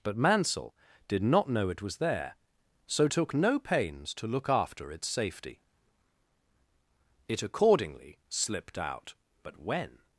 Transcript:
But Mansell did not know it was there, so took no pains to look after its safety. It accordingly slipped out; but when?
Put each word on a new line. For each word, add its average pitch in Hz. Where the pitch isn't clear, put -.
But 104
Mansell 156
did 98
not 147
know 107
it 90
was 101
there, 98
so 151
took 151
no 220
pains 82
to 113
look 135
after 90
its -
safety. -
It 113
accordingly 80
slipped -
out; 71
but 76
when? 90